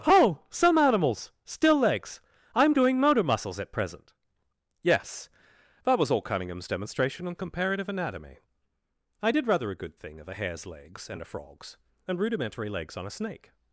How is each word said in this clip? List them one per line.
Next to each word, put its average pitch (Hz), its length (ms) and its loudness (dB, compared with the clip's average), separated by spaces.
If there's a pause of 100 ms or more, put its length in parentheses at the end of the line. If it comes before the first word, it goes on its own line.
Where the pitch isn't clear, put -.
"Oh, 302 320 6 (100)
some 339 280 4
animals, 208 540 2 (140)
still 311 320 4
legs; 180 440 0 (340)
I'm 294 180 4
doing 262 260 4
motor 269 240 4
muscles 107 360 0
at 95 120 -8
present. 87 420 -6 (680)
Yes. - 480 -2 (540)
That 254 160 2
was 135 120 2
all 110 100 2
Cunningham's 90 460 -6
demonstration 127 600 -4
on 175 80 -8
comparative 190 540 -6
anatomy. 95 480 -8 (840)
I 220 100 0
did 254 180 0
rather 147 240 0
a 92 40 -8
good 85 220 -12
thing 78 220 -16
of 78 100 -14
a 95 60 -10
hare's 92 320 -6
legs 85 420 -16
and 92 120 -10
a 80 40 -10
frog's, 73 520 -14 (300)
and 180 120 -4
rudimentary 147 500 -4
legs 90 280 -6
on 92 100 -8
a 104 40 -8
snake." - 400 -10 (220)